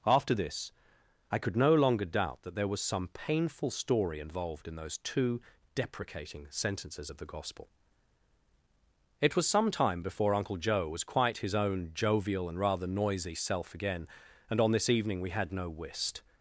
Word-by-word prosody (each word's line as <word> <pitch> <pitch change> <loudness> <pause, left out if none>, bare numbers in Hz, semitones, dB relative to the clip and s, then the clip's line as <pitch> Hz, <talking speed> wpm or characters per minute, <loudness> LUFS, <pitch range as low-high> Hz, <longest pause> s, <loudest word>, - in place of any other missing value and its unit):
After - - +6
this - - -1 0.6
I - - +1
could - - -3
no 140 +7 +7
longer 130 -8 +5
doubt 85 - -1
that 90 - -11
there 100 -1 +1
was 100 -1 -2
some 90 -1 -1
painful 155 -2 -1
story 105 - 0
involved 80 0 -7
in 80 - -9
those 80 -1 -6
two 120 -3 0 0.3
deprecating 75 -1 -6
sentences 100 +6 -3
of - - -12
the - - -10
gospel. - - -10 1.5
It 150 0 +5
was 175 -2 +5
some 210 +1 +5
time 90 - +2
before 105 +2 +1
uncle 100 0 -2
Joe 100 -1 +1
was 85 +3 -2
quite 125 -3 +2
his 100 0 -3
own 95 -5 0
jovial 100 -2 +1
and 85 +2 -8
rather 95 -2 +1
noisy 95 -3 -1
self - - -2
again, 90 -6 -3 0.4
and 115 +1 +2
on 110 -1 +6
this 110 +2 +3
evening 110 -6 +2
we 95 0 -4
had - - -2
no 90 -2 -4
whist. 80 +1 -4
100 Hz, 170 wpm, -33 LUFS, 90-115 Hz, 1.5 s, no